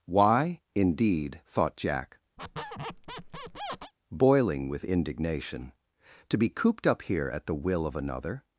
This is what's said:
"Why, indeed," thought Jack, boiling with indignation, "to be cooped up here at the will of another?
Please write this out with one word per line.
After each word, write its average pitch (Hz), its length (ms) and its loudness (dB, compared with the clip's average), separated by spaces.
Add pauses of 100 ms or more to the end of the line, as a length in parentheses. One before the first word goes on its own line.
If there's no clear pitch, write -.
"Why, 113 540 4 (120)
indeed," 87 720 2
thought - 320 -2
Jack, 69 420 -4 (1900)
boiling 87 600 4
with 71 140 -6
indignation, 76 880 -2 (580)
"to - 80 0
be 113 120 2
cooped - 380 0
up 123 160 0
here 76 260 -2
at 69 160 -8
the 82 100 -2
will 82 300 0
of 71 100 -6
another? 71 480 -6 (160)